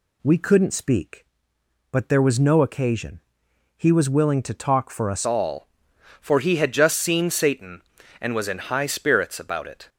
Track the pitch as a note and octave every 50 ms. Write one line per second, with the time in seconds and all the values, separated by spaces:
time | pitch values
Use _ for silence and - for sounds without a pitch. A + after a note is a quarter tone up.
0 | _ _ _ _ - C3+ E3 E3 - - G3+ F#3+ F#3+ - - - - - B2+ F#2
1 | D#2 _ - - _ _ _ _ _ _ _ _ _ _ _ _ _ _ - C3
2 | B2+ _ C#3+ C#3 C3+ C3+ A#2+ A#2+ C#3 C#3+ D#3 D#3+ C#3 A#2+ - - C3+ A#2+ A#2 G2
3 | - C#2+ F#2+ F2 _ _ _ _ _ _ _ _ _ _ _ _ - E3 E3+ E3
4 | D3+ C3+ C3 D3 D#3 D3+ C#3+ C3+ B2 - A2 _ - C#3+ C3+ C3 - - - -
5 | A2+ G2+ G2 G2 - A#2 A#2+ A2+ F#2 D#2+ C#2+ C#2 _ _ _ _ _ _ _ _
6 | _ - - _ _ - D3 C#3 B2+ F3+ F3+ D3 D#3 C3 A#2 C#3 D3+ D#3+ - -
7 | - E3+ E3+ E3 E3+ F3 - - D#3+ D3 C3+ - G2 F#2 F2 F2 _ _ _ _
8 | - - - - - A#2+ A#2+ A2 G#2 G2+ F#2+ F#2 - - B2+ C3+ C#3+ C#3 - -
9 | _ D3+ C3 G2+ F2 - - - F#2 - E2+ D#2+ C#2+ C#2 C#2 _ - _ _